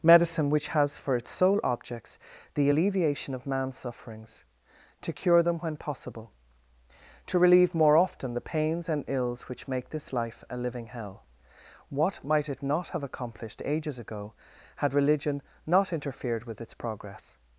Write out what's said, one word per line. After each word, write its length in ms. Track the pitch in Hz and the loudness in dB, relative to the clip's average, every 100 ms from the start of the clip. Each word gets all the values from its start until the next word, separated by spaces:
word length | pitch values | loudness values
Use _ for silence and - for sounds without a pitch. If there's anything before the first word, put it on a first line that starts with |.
Medicine 460 | 160 170 165 - 147 | 8 8 6 2 2
which 200 | 151 - | 0 0
has 280 | 156 143 - | 0 2 0
for 180 | - | -2
its 140 | 123 - | -2 -2
sole 300 | - 185 202 | 2 2 2
objects 540 | 135 120 - 117 - - - - - | 0 -4 -6 -10 -10 -16 -18 -20 -8
the 160 | - 143 | 0 2
alleviation 640 | 143 190 190 160 143 - | 4 2 2 0 0 -4
of 120 | 131 139 | -6 -4
man's 320 | 135 131 - | -4 -2 -4
sufferings, 680 | 123 - - 110 113 - _ _ _ - - _ | -8 -10 -14 -14 -12 -16 _ _ _ -20 -20 _
to 100 | - | -8
cure 320 | - 180 170 | -2 4 4
them 160 | 170 127 | 4 -2
when 160 | 170 151 | -4 -6
possible, 560 | - 139 - 117 113 _ _ _ _ _ _ - - - - | -6 -6 -6 -10 -14 _ _ _ _ _ _ -20 -20 -12 -2
to 120 | 180 | 4
relieve 360 | 180 180 175 | 8 8 6
more 240 | 165 151 156 | 4 6 6
often 360 | 180 - 127 | 4 -2 -6
the 80 | 120 | -6
pains 460 | - 160 156 170 170 | -4 -2 0 -2 -2
and 160 | 151 143 | -4 -2
ills 420 | 135 123 120 - | -2 -2 -4 -8
which 180 | 123 - | -10 -4
make 220 | 131 - | -6 -4
this 240 | - - | -6 -2
life 280 | 127 117 - - | -2 -4 -8 -12
a 60 | 123 | -6
living 320 | 123 120 117 | -4 -6 -10
hell, 380 | 120 104 101 _ _ _ - - - _ | -10 -10 -12 _ _ _ -20 -20 -20 _
what 340 | 139 175 - | -2 -2 -2
might 240 | 143 151 147 | 0 0 0
it 140 | 135 | -4
not 280 | 139 156 - | -2 -2 -2
have 140 | 156 | -6
accomplished 580 | 139 - 120 - 110 - - | -6 -8 -10 -8 -12 -8 -4
ages 340 | 151 151 123 | -2 -4 -8
ago 340 | 110 104 104 _ - - - - | -8 -8 -10 _ -20 -20 -20 -4
had 160 | 143 | 0
religion 480 | 139 143 151 151 143 _ _ - | 2 4 2 0 -4 _ _ 2
not 260 | 180 190 | 2 2
interfered 540 | 160 139 - 123 117 117 | -4 -4 -6 -4 -4 -4
with 160 | 107 | -10
its 120 | 117 | -10
progress? 640 | - 120 107 101 98 - - _ | -8 -6 -6 -10 -12 -16 -18 _